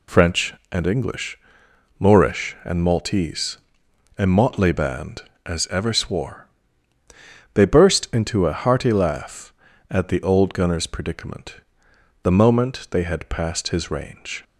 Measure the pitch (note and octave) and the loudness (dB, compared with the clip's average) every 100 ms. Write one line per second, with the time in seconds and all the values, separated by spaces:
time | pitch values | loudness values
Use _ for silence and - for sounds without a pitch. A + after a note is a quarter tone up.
0 | _ - F2 F2+ - - _ F#2 E2 B2 | _ 4 4 2 -6 -12 _ -4 -2 -2
1 | A2+ - - - _ _ _ _ _ _ | -4 -8 -12 -14 _ _ _ _ _ _
2 | F#2+ G#2 B1+ - - - - F2 F2 F2 | 6 6 6 0 -12 -12 -6 -2 0 0
3 | - G2+ D#2+ - - - _ _ _ _ | 0 -4 -4 -6 -10 -10 _ _ _ _
4 | _ - F#2+ F#2 B2+ - F2+ D#2+ C#2+ C2 | _ -2 2 4 4 2 0 2 -4 -4
5 | D#2 - - _ - E2+ - F#2 A2+ A2 | -12 -16 -20 _ -10 -8 -4 -4 -4 -4
6 | - F2+ C2+ - - _ _ _ _ _ | -4 -6 -6 -14 -20 _ _ _ _ _
7 | _ - - - _ - G2 C#3+ F#3+ - | _ -20 -20 -20 _ 2 6 6 6 4
8 | - A#2+ G#2+ G#2 E2+ D2 B2+ B2 B2 G#2 | -4 -4 -2 0 0 -2 -2 0 0 2
9 | E2+ C#2 - - - _ _ _ _ F#2+ | 0 -2 -12 -18 -20 _ _ _ _ -4
10 | F2+ F2+ F#2+ F#2+ F#2+ - F2 E2 - - | -2 -2 2 2 2 0 -2 -2 -6 -8
11 | D#2+ E2 E2 - - - _ _ _ _ | -8 -10 -12 -14 -18 -20 _ _ _ _
12 | _ _ F#2 F#2 A2+ A#2+ B2+ - - F2+ | _ _ 2 4 6 4 -2 -8 -4 -4
13 | E2+ E2 - - E2 D#2+ - F2 - D2 | -2 -6 -6 -6 -4 -6 -6 -6 -6 -8
14 | C#2 - - - _ | -10 -18 -14 -16 _